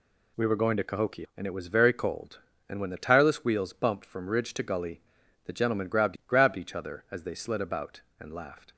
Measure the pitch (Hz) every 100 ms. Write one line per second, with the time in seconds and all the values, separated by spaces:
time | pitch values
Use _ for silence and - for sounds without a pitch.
0 | _ _ _ - 110 107 113 107 - 95
1 | 110 - 82 - 98 95 87 107 85 -
2 | 101 - - - _ _ _ 101 95 90
3 | - 131 151 - 120 107 95 - 123 101
4 | - 95 90 113 117 - 104 92 87 82
5 | _ _ _ _ - 87 117 107 92 110
6 | 107 - _ 127 135 95 82 87 76 73
7 | _ 95 85 85 - 107 90 85 73 -
8 | _ _ 78 82 76 - -